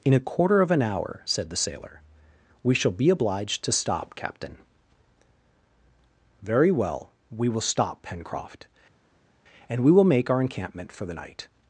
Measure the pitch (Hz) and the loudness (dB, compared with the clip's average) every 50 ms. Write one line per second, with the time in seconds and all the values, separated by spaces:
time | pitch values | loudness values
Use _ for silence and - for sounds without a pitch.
0 | _ 139 135 127 131 - - - 175 185 208 196 185 165 180 147 120 107 101 90 | _ 4 4 4 2 -2 -2 0 2 4 4 4 4 4 2 0 2 0 -2 -4
1 | - - - - - - - - 87 80 87 - - - 71 - - - - - | -6 -6 -10 -12 -8 -6 -6 -6 -6 -6 -6 -6 -6 -6 -6 -12 -14 -18 -20 -20
2 | - _ _ _ _ _ _ _ _ _ _ _ - 123 127 - - 123 90 92 | -20 _ _ _ _ _ _ _ _ _ _ _ 0 0 0 2 2 0 0 2
3 | 131 165 190 - 120 104 95 98 107 - - - - - - - - - 92 80 | 2 2 4 2 0 -2 -2 -4 -6 -6 -8 -6 -4 -4 -4 -2 -2 -2 -4 -4
4 | - - - - - - - _ - - 76 - _ _ _ _ _ _ _ _ | -4 -10 -14 -10 -10 -10 -8 _ -14 -14 -14 -18 _ _ _ _ _ _ _ _
5 | _ _ _ _ _ _ _ _ _ _ _ _ _ _ _ _ _ _ _ _ | _ _ _ _ _ _ _ _ _ _ _ _ _ _ _ _ _ _ _ _
6 | _ _ _ _ _ _ _ _ 104 98 113 123 156 190 185 127 101 85 73 64 | _ _ _ _ _ _ _ _ -6 0 2 4 4 4 2 2 0 -2 -4 -8
7 | - _ _ _ _ _ 117 107 120 120 110 113 - - - - 110 85 76 _ | -10 _ _ _ _ _ -6 -2 -2 -2 -2 -2 -4 -2 -2 -2 -2 -2 -4 _
8 | - - 92 85 82 - - 73 - - - _ - _ _ _ _ _ _ _ | -12 -12 -12 -12 -10 -8 -8 -10 -10 -12 -18 _ -20 _ _ _ _ _ _ _
9 | _ _ _ _ _ _ _ _ _ _ _ - - _ 117 123 123 143 175 196 | _ _ _ _ _ _ _ _ _ _ _ -20 -10 _ -4 2 4 6 8 8
10 | 196 190 143 123 123 - 127 131 131 127 - - 92 92 - 90 90 - - - | 8 6 4 4 4 2 0 0 0 -2 -4 -8 -10 -8 -10 -14 -14 -14 -12 -10
11 | 104 85 85 80 76 76 - - - _ _ _ _ | -10 -8 -8 -10 -12 -16 -16 -18 -20 _ _ _ _